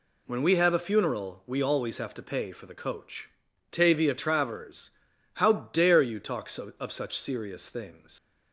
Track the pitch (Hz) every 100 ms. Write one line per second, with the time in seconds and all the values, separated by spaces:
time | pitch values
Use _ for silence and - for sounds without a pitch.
0 | _ _ - 123 156 180 175 170 - 214
1 | 175 113 95 92 - 135 135 147 120 110
2 | 110 - - 135 101 90 92 90 135 90
3 | - - - _ _ _ _ - 175 156
4 | 156 123 160 156 127 104 82 - - _
5 | _ _ _ - 196 196 113 160 180 170
6 | 127 107 - 120 - - 104 - 131 -
7 | 107 - - 123 104 104 - 123 98 82
8 | - - _ _ _